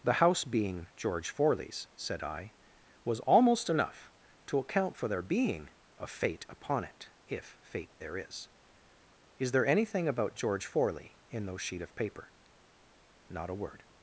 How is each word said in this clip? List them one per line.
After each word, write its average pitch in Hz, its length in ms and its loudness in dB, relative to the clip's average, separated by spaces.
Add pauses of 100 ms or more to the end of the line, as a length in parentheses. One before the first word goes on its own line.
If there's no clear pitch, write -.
"The 120 100 4
house 170 320 6
being 98 500 0
George 87 340 -2
Forley's," - 640 0
said - 280 -6
I, 78 300 -8 (520)
"was 117 160 0
almost 233 480 6
enough - 420 -2 (360)
to 143 100 0
account 185 400 0
for - 120 -2
there 98 140 0
being 104 480 -2 (280)
a 90 100 -8
Fate - 420 -4
upon 123 360 -4
it, - 240 -16 (180)
if - 340 -8
Fate - 380 -8
there 82 180 -8
is. - 320 -10 (920)
Is 127 120 0
there 127 140 4
anything 180 420 2
about 117 280 0
George 101 300 0
Forley 110 520 -2 (120)
in 110 160 -6
those 92 160 -6
sheet 87 200 -8
of 85 140 -12
paper?" - 360 -6 (1000)
"Not 87 200 -6
a 90 60 -4
word." 98 280 -8 (200)